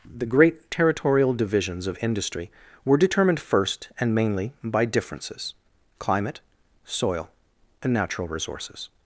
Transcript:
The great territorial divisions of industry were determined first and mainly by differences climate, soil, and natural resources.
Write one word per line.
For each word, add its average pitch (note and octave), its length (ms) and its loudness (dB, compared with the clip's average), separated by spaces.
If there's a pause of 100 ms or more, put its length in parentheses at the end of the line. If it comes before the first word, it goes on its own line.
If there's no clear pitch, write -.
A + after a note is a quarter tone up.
The A#2+ 200 -6
great D3 440 4
territorial C#3 640 2
divisions F#2+ 540 0
of F#2 140 -4
industry G2+ 500 -4 (340)
were C#3 120 6
determined F#3 420 4
first - 500 0 (100)
and A#2 140 2
mainly A2 400 0 (100)
by A2+ 220 0
differences - 720 -6 (440)
climate, G2+ 420 -2 (440)
soil, F2 440 -4 (520)
and C3 100 -2
natural F#2+ 360 -2
resources. - 640 -10 (160)